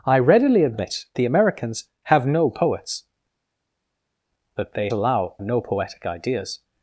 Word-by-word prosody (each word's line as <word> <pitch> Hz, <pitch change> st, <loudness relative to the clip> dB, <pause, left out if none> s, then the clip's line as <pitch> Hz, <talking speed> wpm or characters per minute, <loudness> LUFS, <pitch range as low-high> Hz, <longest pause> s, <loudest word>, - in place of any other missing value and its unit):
I 130 Hz, 0 st, +5 dB
readily 225 Hz, -, +6 dB
admit 115 Hz, -8 st, -3 dB
the 125 Hz, -, +1 dB
Americans 120 Hz, -, +1 dB, 0.2 s
have 150 Hz, -4 st, +4 dB
no 160 Hz, +4 st, +2 dB
poets; -, -, -3 dB, 1.5 s
that -, -, -7 dB
they 105 Hz, -, -2 dB
allow 115 Hz, +4 st, -1 dB
no 120 Hz, +4 st, -1 dB
poetic -, -, -6 dB
ideas. 85 Hz, -1 st, -5 dB
125 Hz, 125 wpm, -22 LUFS, 115-155 Hz, 1.5 s, readily